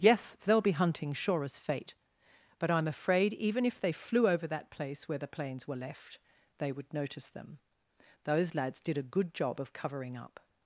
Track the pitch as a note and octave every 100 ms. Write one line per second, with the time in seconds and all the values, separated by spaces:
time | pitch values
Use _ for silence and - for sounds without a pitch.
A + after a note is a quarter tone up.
0 | G3 A#3 - - G3 A3 G#3 D3+ F3 D3+
1 | D3 C#3 - F3 C#3 - - C3+ - -
2 | _ _ _ _ _ _ E3 E3 D#3 -
3 | - F#3 G#3 G#3+ G#3+ A3 B3 - F3+ D#3
4 | - A#3 A3 F3 D#3 D#3 - - C#3 C#3+
5 | - C#3+ C#3 - C#3 C3 - B2+ B2+ D3
6 | - - _ _ _ _ C#3+ C3+ C#3 D3+
7 | C#3 - - - - D3+ _ _ _ _
8 | - _ - D3+ F3 D#3+ C3 - - C#3+
9 | B2+ F#3 F#3 - C#3 - C3+ - D3 C#3
10 | B2+ B2 - - _ _